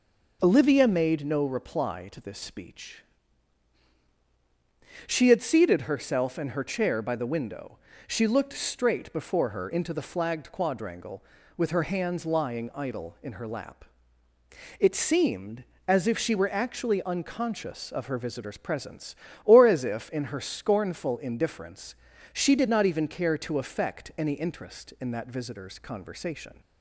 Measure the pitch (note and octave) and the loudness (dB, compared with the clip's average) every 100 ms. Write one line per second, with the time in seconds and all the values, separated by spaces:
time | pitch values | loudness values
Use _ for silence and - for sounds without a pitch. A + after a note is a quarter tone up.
0 | _ _ _ _ F3+ A#3+ C#4 C#4 B3+ F3+ | _ _ _ _ 6 6 8 6 6 4
1 | D#3+ D#3+ C#3+ D3+ C#3+ B2+ - E3 B2 F2 | 2 0 0 0 0 -2 -4 -4 -4 -4
2 | F#2 - G2+ G2 - - F2 - - - | -12 -14 -14 -12 -12 -14 -14 -16 -18 -20
3 | _ _ _ _ _ _ _ _ _ _ | _ _ _ _ _ _ _ _ _ _
4 | _ _ _ _ _ _ _ _ - - | _ _ _ _ _ _ _ _ -20 -20
5 | - - B3 A#3 - D#4+ E4+ E3+ B2+ D3 | -6 4 8 8 6 4 6 4 2 -6
6 | - C3 B2+ - C#3 B2+ C3 - G#3 A2+ | -2 -2 -2 -4 -6 -4 -6 -2 0 0
7 | A2 A#2+ A#2+ D#3+ A#2 F2 - - _ - | -2 -4 -2 -2 -4 -10 -16 -20 _ -20
8 | - - A3+ B3+ C#4 - - - B3 D#3 | -10 0 2 2 0 -6 -8 -2 0 0
9 | - D#3+ - F3+ B2 G2 F#2 F3 E3+ C#3+ | -4 -10 -2 0 0 -2 -4 -4 -4 -6
10 | - F3+ E3 D#3+ C3+ - E3+ B2 G2+ F2 | -6 -4 -2 -4 -8 -4 -4 -4 -8 -10
11 | F#2+ G2 _ - _ - E3 F3 D3+ F#3+ | -12 -14 _ -20 _ -4 -2 0 -2 -2
12 | F3+ F3 D#3+ D#3+ C#3 A#2 A#2 D3 C#3 G#2+ | -2 -4 -2 0 0 -4 -6 -6 -6 -6
13 | E2 - - F#2 A2+ A2 - - - _ | -10 -12 -14 -10 -8 -8 -10 -18 -20 _
14 | _ _ _ _ _ - - - F#3 - | _ _ _ _ _ -20 -20 2 2 2
15 | - E4 D4 F#2+ G2 A#2 - _ - F#3+ | 0 4 2 0 -8 -12 -16 _ 2 2
16 | F3 A3+ - G#3+ F#3+ G3 A#3+ - A#3+ G3 | 4 0 0 0 0 0 -4 -4 0 0
17 | F#3 F3+ E3 - A#3 G#3+ - - - C#3 | 0 -6 -6 -6 -6 -6 -10 -12 -8 -8
18 | B2 B2+ A#2+ A#2+ G#2 - - D3+ - E2+ | -4 -4 -4 -6 -10 -10 -6 -6 -6 -14
19 | - - - - - A#3 A#3+ D#3+ B2 G#2 | -18 -18 -20 -6 10 10 10 6 0 -4
20 | - D#3 C3 C3+ - - - G#3 G3+ E3 | -6 -6 -4 -6 -8 -4 2 2 2 -4
21 | D3 A#2+ C3+ A#2 D#3 - E2+ G2+ - - | -4 -4 -6 -2 -4 -4 -16 -16 -18 -20
22 | - - - - - C4+ B3+ A3 G3 D#3 | -20 -20 -12 -2 2 4 4 4 2 2
23 | D3+ - E3+ D#3 - D3 B2+ - D3+ - | -2 -2 -2 -2 -2 -4 -4 -4 -4 -6
24 | - - D#3 C#3+ E3+ - - - - - | -14 -4 -4 -2 -4 -6 -16 -16 -20 -8
25 | B2+ A#2 B2 B2 A#2 G#2 F#2+ - - G#2+ | -6 -6 -6 -8 -8 -12 -14 -16 -12 -10
26 | E2+ - F3 D3 - - _ _ | -10 -8 -8 -8 -14 -20 _ _